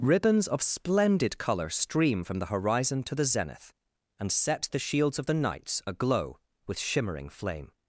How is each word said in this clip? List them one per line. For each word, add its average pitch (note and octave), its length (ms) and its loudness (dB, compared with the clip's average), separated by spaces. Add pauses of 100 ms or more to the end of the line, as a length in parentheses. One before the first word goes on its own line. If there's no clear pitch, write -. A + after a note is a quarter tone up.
Ribbons G3 460 4
of - 160 -2
splendid F#3+ 720 2
colour E2+ 320 -2
stream C3 540 0
from F#2 180 -4
the F2+ 60 -2
horizon A#2 580 0
to - 100 -6
the C#3+ 120 0
zenith E2+ 480 -4 (440)
and G2 140 -2
set - 400 -2
the C#3 80 -2
shields D3 400 0
of C3 80 -6
the D#3 80 0
knights C3 540 -2
aglow G2 500 0 (300)
with F#2+ 100 -4
shimmering E2 520 -2
flame. D#2+ 420 -8 (180)